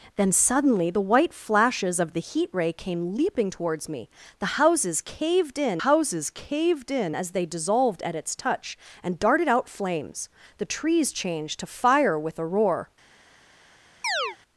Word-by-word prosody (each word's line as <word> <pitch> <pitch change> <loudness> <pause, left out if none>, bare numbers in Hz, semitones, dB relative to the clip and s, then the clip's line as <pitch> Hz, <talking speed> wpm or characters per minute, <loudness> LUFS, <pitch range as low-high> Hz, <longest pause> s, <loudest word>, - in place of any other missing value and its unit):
Then 200 -2 +2
suddenly 245 - +5
the 195 - -1
white 245 - +4
flashes 210 -4 +2
of 165 -3 -1
the 165 - -3
Heat 315 - -3
Ray 165 -2 -1
came 175 +1 -6
leaping 250 - 0
towards 160 -3 -5
me. 155 - -9 0.3
The - - -2
houses 290 - +4
caved 320 -3 -1
in 245 - -1
houses 265 - +2
caved 295 -3 -2
in 220 - -2
as 180 0 -5
they 185 -2 -2
dissolved 200 +6 0
at 170 - -5
its 155 - -4
touch, - - -4 0.3
and 180 -2 -5
darted 300 +10 +3
out 245 0 +3
flames; 180 -6 -6 0.3
the - - -5
trees 315 -4 +1
changed 160 -4 -5
to 185 - -9
fire 250 - +3
with 160 +1 -7
a 165 - -4
roar. 200 +6 0
200 Hz, 155 wpm, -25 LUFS, 170-275 Hz, 0.3 s, suddenly